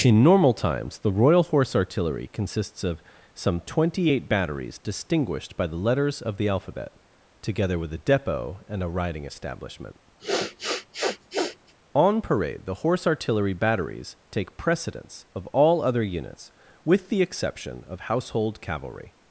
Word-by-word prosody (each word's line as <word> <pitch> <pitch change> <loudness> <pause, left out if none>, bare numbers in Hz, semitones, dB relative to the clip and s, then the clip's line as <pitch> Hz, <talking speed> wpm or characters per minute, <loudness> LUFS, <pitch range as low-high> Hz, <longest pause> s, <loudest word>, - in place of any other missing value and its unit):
In 115 -3 +8
normal 160 - +8
times 80 -10 -3
the 110 - 0
Royal 140 - +7
Horse 145 -6 +2
Artillery 85 -7 0
consists 105 +7 -5
of 85 -4 -3 0.3
some 85 -1 -1
twenty 165 - +1
eight 135 -5 +2
batteries, 75 - -1
distinguished - - -3
by 90 - 0
the 80 - -9
letters 140 +9 +1
of 110 -3 -5
the 105 - +1
alphabet, 95 -2 -5 0.5
together 90 -2 -1
with 80 -1 -6
a 80 - -6
depot 135 -6 0
and 105 -2 -6
a 90 - -2
riding 85 -4 -4
establishment. 70 - -12 2.0
On 205 +4 +6
parade - - -2
the 95 +1 -7
Horse 180 +2 +2
Artillery 110 - +1
batteries 110 +5 -2
take - - -5
precedence - - -3
of - - -9
all 155 +5 +5
other 120 -4 +2
units, 85 - -7 0.3
with 185 +3 +3
the 200 -5 +3
exception 60 - -4
of - - -12
Household 110 -3 -2
Cavalry. - - -9
110 Hz, 145 wpm, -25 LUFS, 90-145 Hz, 2.0 s, In